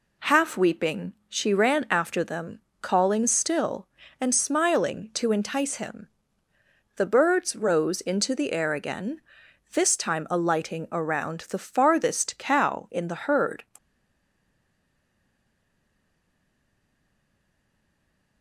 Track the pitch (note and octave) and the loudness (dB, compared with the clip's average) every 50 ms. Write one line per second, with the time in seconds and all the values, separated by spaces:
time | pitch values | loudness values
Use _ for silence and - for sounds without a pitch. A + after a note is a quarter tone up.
0 | _ _ _ _ - - - D#4 E4 - - - F#3 F3 E3 - F3 D#3+ D3 G2+ | _ _ _ _ 0 4 4 4 4 2 0 2 2 2 4 2 -2 -2 -2 -4
1 | F3 F3+ - _ _ _ - - - A3 G3+ F#3+ G#3+ B3+ C#4+ D4+ B3 - - F3 | -8 -10 -12 _ _ _ -8 -2 0 2 4 4 4 4 2 0 0 0 0 0
2 | E3+ - - F3+ E3 - D#3+ E3+ E3 F3 - - _ _ _ _ - - G3 F3+ | 0 -2 -2 -4 -2 -2 -6 -8 -8 -10 -14 -16 _ _ _ _ -4 2 2 4
3 | F#3 F#3+ G#3 A3 A#3 A#3 - - - - E4 D#4+ A#3 - - - - _ _ _ | 4 4 2 2 2 2 0 0 0 0 0 0 0 -2 -4 -8 -12 _ _ _
4 | - - _ _ B3+ B3+ A#3+ - - - C#4 D4+ E4 F4 E4+ B3 E3 D3 - - | -20 -20 _ _ -2 0 0 0 0 0 0 2 2 4 4 2 2 0 -2 -6
5 | G3 A3 _ - - A3+ G#3+ G#3 G#3 - - C#4 C#4+ C#4 - - - - - - | -12 -10 _ -2 0 2 2 2 0 -2 -2 -2 -2 -4 -4 -8 -10 -10 -12 -16
6 | - _ _ _ _ _ _ _ _ _ _ _ _ _ _ _ _ _ _ - | -18 _ _ _ _ _ _ _ _ _ _ _ _ _ _ _ _ _ _ -4
7 | G3 F3+ G#3+ B3 D#4 E4+ F4+ F#4 - - - - G#3 G3+ F3 D#3 D#3 D#3 F#3 - | -2 4 4 4 6 6 4 2 0 -4 -6 -2 0 2 2 2 2 0 -4 -4
8 | - F3 F#3 G3+ G#3 - C4 B3+ D4 - - E3 D#3+ D#3 D3+ C#3+ - C#3+ C#3 - | -4 -2 -2 -2 0 -2 -2 -2 -2 -2 -2 -2 -2 -2 -2 -4 -4 -8 -8 -6
9 | F#3 G#3+ D#4+ D#4+ _ _ - - - - _ _ _ _ - D4 F#4 - - - | -6 -8 -8 -10 _ _ -20 -20 -20 -20 _ _ _ _ -2 0 2 2 0 0
10 | - G3 D#3+ D#3+ D3+ - F3 F3 E3+ E3+ E3 D#3+ D#3+ - - D#3+ D#3+ - - E3+ | -2 -4 -2 -4 -2 -2 -2 0 2 2 0 0 -2 -6 -8 -8 -8 -6 -4 -4
11 | D#3+ D#3 D#3 D3 - - D#3+ E3 - - - F#3+ - - - B3+ C4 D4+ E4 D#4 | -2 -2 -2 -2 -2 -4 -8 -10 -8 -8 -8 -8 -8 -4 0 4 4 4 4 4
12 | - - - - - - - - - - C#4 C#4+ G#3 - - - - _ - F3+ | 2 0 -2 -2 -4 -4 -6 -10 -2 0 2 2 2 2 -2 -4 -12 _ -8 -6
13 | F3 E3+ E3+ - - - D4 C4+ F3 - - - - _ _ - _ _ _ _ | -6 -6 -8 -6 -2 0 2 2 2 0 -4 -10 -16 _ _ -20 _ _ _ _
14 | _ _ _ _ _ _ _ _ _ _ _ _ _ _ _ _ _ _ _ _ | _ _ _ _ _ _ _ _ _ _ _ _ _ _ _ _ _ _ _ _
15 | _ _ _ _ _ _ _ _ _ _ _ _ _ _ _ _ _ _ _ _ | _ _ _ _ _ _ _ _ _ _ _ _ _ _ _ _ _ _ _ _
16 | _ _ _ _ _ _ _ _ _ _ _ _ _ _ _ _ _ _ _ _ | _ _ _ _ _ _ _ _ _ _ _ _ _ _ _ _ _ _ _ _
17 | _ _ _ _ _ _ _ _ _ _ _ _ _ _ _ _ _ _ _ _ | _ _ _ _ _ _ _ _ _ _ _ _ _ _ _ _ _ _ _ _
18 | _ _ _ _ _ _ _ _ | _ _ _ _ _ _ _ _